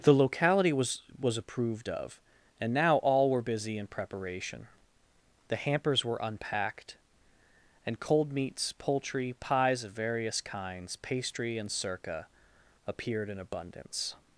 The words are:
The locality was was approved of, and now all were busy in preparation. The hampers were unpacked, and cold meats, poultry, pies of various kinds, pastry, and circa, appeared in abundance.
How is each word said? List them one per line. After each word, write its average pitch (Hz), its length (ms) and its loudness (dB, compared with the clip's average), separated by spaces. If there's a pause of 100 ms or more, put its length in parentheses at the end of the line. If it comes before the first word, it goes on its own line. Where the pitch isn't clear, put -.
The 147 120 10
locality 170 580 4
was 135 300 -2 (160)
was 117 180 2
approved 113 500 -2
of, 82 300 -6 (420)
and 113 140 0
now 156 240 6
all 135 320 6
were 127 140 2
busy 110 360 -2
in 101 100 -6
preparation. 95 800 -8 (840)
The 110 80 0
hampers 143 480 0
were 117 180 -2
unpacked, 107 720 -4 (920)
and 117 140 -4
cold 151 320 2
meats, 139 480 -4
poultry, 131 600 -2
pies 131 420 2
of 101 80 -10
various 113 500 -2
kinds, 92 600 -8
pastry, 120 560 -4
and 107 120 -4
circa, 90 580 -6 (600)
appeared 107 420 -4
in 101 100 -8
abundance. - 760 -8 (220)